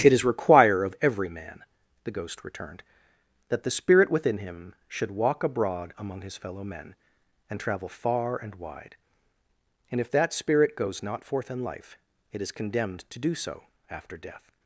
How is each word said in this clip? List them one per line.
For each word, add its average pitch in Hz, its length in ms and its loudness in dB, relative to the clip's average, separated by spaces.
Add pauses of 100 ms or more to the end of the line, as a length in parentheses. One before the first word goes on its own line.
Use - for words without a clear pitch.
"It 143 100 12
is 123 120 2
require 117 580 8
of 95 160 -4
every 101 300 0
man," 82 340 -16 (420)
the - 80 -8
Ghost 87 320 -10
returned, 82 380 -14 (680)
"that - 160 -4
the 127 60 -2
spirit 185 380 6
within 143 280 0
him 90 380 -12 (120)
should 104 240 -6
walk 113 320 0
abroad 101 540 -2
among 95 240 -8
his 95 160 -12
fellow 98 260 -10
men, 90 320 -12 (540)
and 104 100 -8
travel 95 300 -6
far 120 480 -2
and 104 180 -10
wide; 80 400 -14 (960)
and 123 80 -2
if 120 120 -4
that 165 220 2
spirit 151 440 2
goes 98 260 -6
not 104 220 -8
forth 131 260 -6
in 127 140 -6
life, - 340 -10 (340)
it 101 120 -6
is 95 80 -6
condemned 104 580 -6
to - 100 -16
do 156 140 -2
so - 320 -8 (240)
after 82 300 -14
death. 85 320 -18 (160)